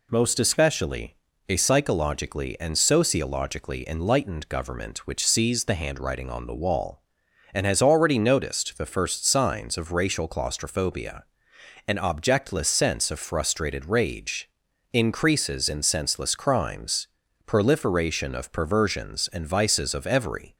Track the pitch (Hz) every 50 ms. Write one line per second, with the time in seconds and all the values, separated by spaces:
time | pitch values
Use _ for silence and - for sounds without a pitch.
0 | _ _ 117 117 120 117 - - 117 - - - 156 160 - - 92 73 65 58
1 | 57 - _ _ _ _ _ _ _ - 98 90 - - 135 143 143 - 110 85
2 | 76 73 71 - - - - 76 69 65 - - 82 82 76 - - - 143 165
3 | 170 - - 87 71 67 69 67 69 71 - - - - 67 64 64 - 78 80
4 | 85 101 123 143 - 104 85 78 71 _ - 65 67 - 64 60 55 53 - -
5 | - - 67 - - - - 113 113 120 123 113 - - 107 80 82 71 69 64
6 | 65 65 65 62 64 64 60 60 60 58 58 67 80 92 85 64 50 50 - _
7 | _ _ _ _ _ _ _ _ _ - - 98 95 98 98 - 123 139 156 160
8 | 160 160 143 113 107 120 135 127 - - - - - - - - 80 - - 95
9 | 90 - - - - - - 139 127 113 117 107 104 - - 90 80 80 87 87
10 | 92 98 - - 80 78 - 82 62 64 - - - 76 - 98 92 90 - -
11 | 57 52 - - - _ _ _ _ _ _ - - - - - _ - 104 98
12 | 90 90 82 76 - 120 131 139 - - 98 85 71 - - - 156 123 73 58
13 | - - 78 - - - 85 78 73 - - - 80 73 67 69 67 80 107 120
14 | 110 71 58 52 50 - - - - _ _ _ _ _ _ _ _ _ - 120
15 | 113 113 107 - - 156 156 139 - - 69 65 - - 76 73 71 - - 80
16 | 71 - - - 67 - - - - 139 135 113 76 53 50 50 55 - - -
17 | - _ _ _ _ _ _ _ _ - - 107 101 120 156 - - 107 87 87
18 | 82 82 - - 80 69 64 62 64 - - - 82 76 101 107 107 98 - 78
19 | - 50 52 - - - - 87 80 76 92 101 110 104 - - 71 - - 73
20 | 67 90 120 135 113 80 55 50 - - _